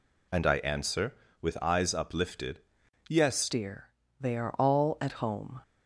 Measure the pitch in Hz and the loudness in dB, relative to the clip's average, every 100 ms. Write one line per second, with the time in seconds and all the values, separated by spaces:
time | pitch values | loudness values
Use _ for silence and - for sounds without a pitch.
0 | _ _ _ 90 78 71 71 73 - - | _ _ _ 2 2 2 0 -2 -2 -2
1 | 107 - _ _ 82 - 82 87 90 85 | -2 -6 _ _ -4 -2 0 2 2 -2
2 | 73 82 90 - 64 - _ _ _ _ | -4 -2 -2 -4 -8 -8 _ _ _ _
3 | - 160 147 - - 127 98 101 - _ | 0 2 2 2 -2 -2 -4 -10 -18 _
4 | _ _ 127 117 117 - 135 143 151 - | _ _ -4 -2 -4 2 4 4 2 0
5 | 139 - 117 104 104 127 - _ | -6 -2 -2 -2 -8 -14 -18 _